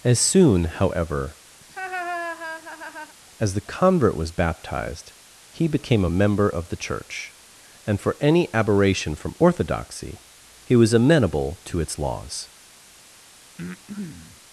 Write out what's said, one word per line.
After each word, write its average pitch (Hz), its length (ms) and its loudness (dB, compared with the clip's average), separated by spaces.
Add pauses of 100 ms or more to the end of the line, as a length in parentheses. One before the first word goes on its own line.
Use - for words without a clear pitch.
As 123 160 4
soon, 127 440 6
however, 80 720 -2 (2000)
as 104 140 -2
the 101 80 -4
convert 180 560 0
was 80 140 -6
baptized 80 840 -6 (380)
he 165 160 -4
became 131 380 0
a 82 60 0
member 101 420 2
of 85 200 -6
the 85 60 -6
Church - 600 -10 (520)
and 104 140 0
for - 200 -2
any 160 340 2
aberration 101 600 2
from 80 220 -10
orthodoxy 76 840 -2 (420)
he 127 120 2
was 117 180 6
amenable 110 720 2
to - 160 -4
its - 180 -6
laws. 60 520 -8 (2000)